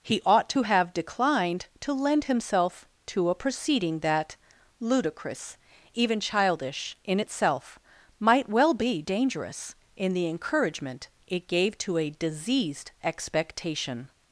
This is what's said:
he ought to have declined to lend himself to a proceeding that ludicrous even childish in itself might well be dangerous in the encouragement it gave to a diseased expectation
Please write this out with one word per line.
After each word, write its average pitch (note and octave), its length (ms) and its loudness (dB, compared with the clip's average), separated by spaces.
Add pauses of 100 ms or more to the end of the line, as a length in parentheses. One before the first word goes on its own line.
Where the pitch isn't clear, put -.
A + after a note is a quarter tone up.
he A3 240 0
ought G#3 240 6
to C4+ 140 0
have F#3 300 2
declined F3+ 720 0 (140)
to C#4+ 120 -4
lend C#4+ 320 2
himself G3+ 640 0 (200)
to F3 220 0
a F3+ 60 2
proceeding G#3+ 640 -2
that D#3 360 0 (440)
ludicrous A3+ 800 -2 (360)
even A3+ 260 0
childish F3 840 -2
in G3+ 160 0
itself F3 640 -2 (400)
might A#3 280 4
well B3+ 260 6
be G#3+ 280 0
dangerous F#3+ 720 -2 (220)
in F#3 180 0
the F3+ 140 2
encouragement D#3+ 800 -2 (180)
it F3+ 220 -6
gave F#3+ 300 2
to E3+ 200 -2
a D#3 120 0
diseased D#3+ 840 -2 (120)
expectation D3+ 1040 -4 (240)